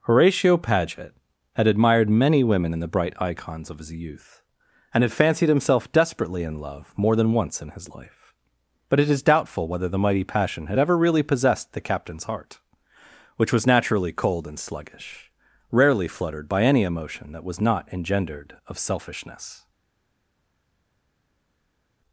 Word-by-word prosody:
Horatio 180 - +5
Paget 95 - -3 0.4
had 110 - +1
admired 110 +1 +4
many 135 +6 +4
women 95 -8 0
in 80 - -6
the 85 - -6
bright 90 +1 -2
icons 85 -2 -7
of - - -13
his 80 +1 -15
youth, 80 -3 -15 0.5
and 120 - +4
had 120 - +1
fancied 155 +6 +2
himself 135 -5 +2
desperately 160 - 0
in 80 -2 -7
love 75 0 -14
more 110 +2 +2
than 115 0 +2
once 110 -11 -2
in - - -13
his - - -15
life; - - -22 0.6
but 140 - +3
it 145 +1 +3
is 140 -2 +1
doubtful 150 - +2
whether 90 +2 -4
the 95 +2 -4
mighty 100 -1 +1
passion 95 -5 -3
had 105 - -2
ever 170 +6 +3
really 165 -2 +3
possessed 135 -3 0
the - - -8
Captain's 80 -2 -6
heart, - - -10 0.7
which 115 - 0
was 120 0 +1
naturally 110 -8 +2
cold 85 -2 -3
and 75 0 -14
sluggish, - - -13 0.4
rarely 125 -7 +4
fluttered 75 -3 -9
by 95 +5 0
any 130 -2 +4
emotion 80 -4 -8
that 80 -1 -14
was 90 -1 -9
not 110 -3 -1
engendered 85 -5 -5
of - - -12
selfishness. - - -8
100 Hz, 155 wpm, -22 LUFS, 85-130 Hz, 0.7 s, Horatio